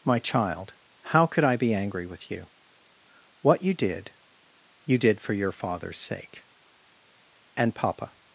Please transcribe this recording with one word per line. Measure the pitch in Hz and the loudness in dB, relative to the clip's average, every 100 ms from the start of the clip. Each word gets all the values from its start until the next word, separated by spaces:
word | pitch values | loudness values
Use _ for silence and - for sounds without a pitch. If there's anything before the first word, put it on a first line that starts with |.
"My | 143 120 | 2 0
child, | - 131 101 80 98 - _ _ | 2 0 0 -4 -10 -18 _ _
how | - 160 165 | 2 4 4
could | - | 4
I | 147 120 | 2 2
be | 120 | 2
angry | 104 101 95 90 | 0 -2 -6 -10
with | 90 - | -14 -12
you? | 92 87 _ _ _ _ _ _ - _ _ | -12 -12 _ _ _ _ _ _ -20 _ _
What | 143 165 | 2 4
you | 185 | 0
did, | 185 98 87 101 _ _ _ _ _ _ _ | 0 -2 -2 -10 _ _ _ _ _ _ _
you | - 127 | 0 4
did | 117 104 | 4 2
for | - | -2
your | 101 98 | -2 -4
father's | - 95 87 87 - | -4 -6 -6 -6 -4
sake." | - 92 - - _ _ _ _ _ _ _ _ _ _ _ - | -4 -4 -12 -20 _ _ _ _ _ _ _ _ _ _ _ 0
"And | 117 | 0
papa? | - 104 - - _ _ | 2 -4 -4 -12 _ _